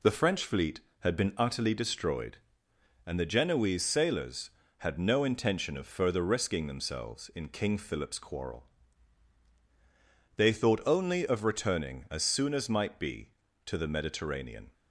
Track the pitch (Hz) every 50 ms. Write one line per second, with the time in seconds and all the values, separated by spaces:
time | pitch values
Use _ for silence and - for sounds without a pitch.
0 | - - - - 151 170 190 175 - - - 95 85 76 76 - _ _ _ _
1 | - 90 85 82 98 101 - - 117 120 - - 117 110 107 104 117 - - -
2 | - 82 69 62 57 57 - - _ _ _ _ _ _ _ _ _ _ _ _
3 | _ 87 87 87 85 78 104 117 151 180 170 135 110 98 90 87 - - - 151
4 | 160 175 131 82 65 62 64 - - - _ _ _ _ _ _ - 87 71 80
5 | 90 104 123 139 143 135 127 - - 110 95 87 - - 71 67 69 - - -
6 | 92 90 90 92 87 90 113 123 - - - 85 78 73 67 67 - - 71 64
7 | 58 57 58 - - - - 87 78 71 - - 107 101 104 101 - - - 76
8 | 71 - - - - - 76 67 65 64 58 58 - _ _ _ _ _ _ _
9 | _ _ _ _ _ _ _ _ _ _ _ _ _ _ _ _ _ _ _ _
10 | _ _ _ _ _ _ _ - 107 113 110 - - 113 110 - - 139 156 185
11 | 185 180 180 180 165 - 127 104 104 110 104 - - 104 92 82 73 67 65 65
12 | 67 - 78 78 - - - - 139 143 147 139 123 - 110 104 104 - - -
13 | 82 71 58 55 55 _ _ _ _ _ _ _ _ - - 85 80 76 76 78
14 | 73 78 - - 82 76 69 67 65 60 57 53 50 53 _ _ _ _